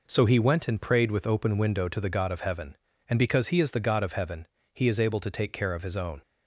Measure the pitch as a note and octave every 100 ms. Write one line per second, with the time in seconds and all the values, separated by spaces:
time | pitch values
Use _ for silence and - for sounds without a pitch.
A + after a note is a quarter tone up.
0 | - - A2+ B2 A#2 D#3+ - A2 - B2
1 | A#2 G#2 A2+ G#2+ A2 G#2 G#2+ G2 F2+ G#2+
2 | G2 G2 F#2 F2+ G2 E2+ D2 - _ _
3 | - A#2+ A#2+ C3+ A#2+ F3 D3+ A#2+ A2 G#2+
4 | F#2+ - F2 E2 E2 _ _ - B2+ A2
5 | A2 G#2 G2+ - G#2+ - G2 F2 F2+ F#2+
6 | F2+ D2 _ _